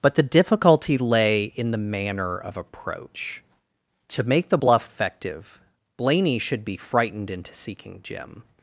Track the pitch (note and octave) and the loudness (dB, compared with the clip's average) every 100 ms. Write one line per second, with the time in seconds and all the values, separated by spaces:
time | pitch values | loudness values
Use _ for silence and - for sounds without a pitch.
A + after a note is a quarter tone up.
0 | C#3+ - C#3 D#3+ F#3 G#3+ F3+ D#3 - C3+ | 4 2 4 4 4 4 6 4 2 0
1 | A#2+ A#2 A2 G#2+ G#2 - A#2 A2 G#2 G2+ | 2 4 4 2 -2 -4 -4 -2 -4 -4
2 | G2+ G2 F#2 F2+ F2+ F#2 - - - F2 | -4 -4 -6 -6 -8 -12 -14 -14 -12 -12
3 | - - - - _ _ _ _ _ _ | -14 -14 -14 -14 _ _ _ _ _ _
4 | _ - A#2+ D3 - E3 B2 A#2+ - - | _ -4 2 0 2 2 4 4 2 -6
5 | G2 _ G2 D#2 - - _ _ _ - | -6 _ -10 -10 -16 -20 _ _ _ -4
6 | B2 E3 F#3 A#2+ - A#2+ A2 F#2+ - A#2+ | 0 2 2 -2 -2 -6 -6 -10 0 0
7 | A#2 G#2 F#2+ F#2 - - - G2 G2 F#2 | 0 -4 -8 -8 -8 -8 -8 -10 -16 -18
8 | - G2+ - - - _ | -14 -14 -14 -18 -20 _